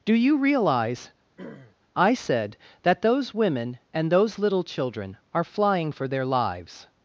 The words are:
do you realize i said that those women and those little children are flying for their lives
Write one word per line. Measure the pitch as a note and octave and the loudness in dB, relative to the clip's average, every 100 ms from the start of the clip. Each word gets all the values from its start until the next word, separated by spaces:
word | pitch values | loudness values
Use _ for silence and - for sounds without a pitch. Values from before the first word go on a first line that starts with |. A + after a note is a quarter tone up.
do | - | 2
you | A#3 B3 D4+ | 2 4 4
realize | C#4 C#4 F#3 B2 A2+ B2 - _ _ - - D3 C3 _ _ | 2 2 2 2 0 -4 -12 _ _ -20 -18 -18 -20 _ _
i | - F#3 | 0 2
said | B3 - B2 G#2+ - - _ | 2 0 -2 -2 -10 -20 _
that | F3 F3+ | 0 2
those | A3 C4+ B3 | 2 0 -2
women | G#3 G#3+ C3 A#2+ B2+ _ | -2 0 0 -6 -10 _
and | D#3+ D#3+ | -4 2
those | F3 A3 G3 | 2 2 0
little | G#3 F#3+ | -2 -2
children | F3 - C3 A2 G2 G2 _ | -4 -6 -6 -6 -10 -12 _
are | E3+ | -6
flying | E3+ - G3+ F#3+ D#3 | -4 -2 0 0 -2
for | - C3+ | -6 -4
their | C3+ C3 | -4 0
lives | B2+ G#2+ F2+ E2+ - - _ | 0 0 -4 -14 -20 -20 _